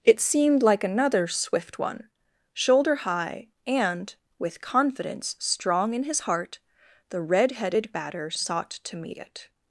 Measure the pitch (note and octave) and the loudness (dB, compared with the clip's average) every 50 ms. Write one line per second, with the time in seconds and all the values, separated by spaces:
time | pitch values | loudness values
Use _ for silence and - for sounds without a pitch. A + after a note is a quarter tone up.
0 | _ A#3+ A3 - - - - D4 D4 D4 D4 C4+ A#3+ A3 G#3 G3+ - F#3 F#3+ A3+ | _ 6 6 6 2 2 4 4 4 6 4 6 6 4 4 4 0 -2 0 0
1 | C#4 C#4 B3 F#3+ F3 E3+ - - - - - E3+ - - - - - - - - | 2 2 2 2 0 0 -2 -4 -2 -2 -2 -4 -4 -6 -8 -6 -6 -6 -6 -10
2 | - _ _ _ _ _ _ _ _ _ _ - - - B3+ C4+ C#4+ D#4+ D4 C#4+ | -16 _ _ _ _ _ _ _ _ _ _ -2 2 4 4 4 4 2 0 0
3 | - F#3+ F3 F3 E3+ - - - - _ _ _ _ - C4 C4+ G#3+ F3+ F3 F3 | -2 -4 -4 -2 -4 -6 -8 -12 -14 _ _ _ _ -2 0 0 0 0 -2 -4
4 | F#3+ - - _ _ _ _ _ - E3+ - - - - - B3+ C#4 C#4 C4 - | -8 -12 -14 _ _ _ _ _ -6 -6 -6 -8 -12 0 2 2 2 2 -2 -4
5 | - - - - - - - _ - - - - - F#3+ F3 F3+ G3 A3+ A#3 A#3+ | -8 -8 -8 -8 -10 -10 -10 _ -4 -4 -4 -2 0 0 2 2 0 0 -2 -4
6 | C4+ D4 D4+ - - - F3 E3 F3+ - - - _ _ _ _ _ _ _ _ | -4 -2 -4 -4 -2 -2 -2 -2 -4 -8 -14 -20 _ _ _ _ _ _ _ _
7 | _ _ - F3+ E3 D#3 F3+ F#3+ A#3+ B3+ B3+ A3+ A3+ F#3 G#3+ A3 A3 G#3+ - E3 | _ _ -6 -6 0 2 4 4 4 2 0 -2 -4 0 0 0 -2 -2 -8 -8
8 | D3+ D3 - E3+ D3+ D#3+ - - - - F3 E3+ - _ - - _ - - E3+ | -6 -6 -8 -8 -8 -6 -6 -6 -4 -2 -2 -4 -4 _ -12 -14 _ -12 -10 -10
9 | D#3+ - - - - _ _ - - _ _ _ _ _ | -10 -10 -12 -12 -14 _ _ -20 -20 _ _ _ _ _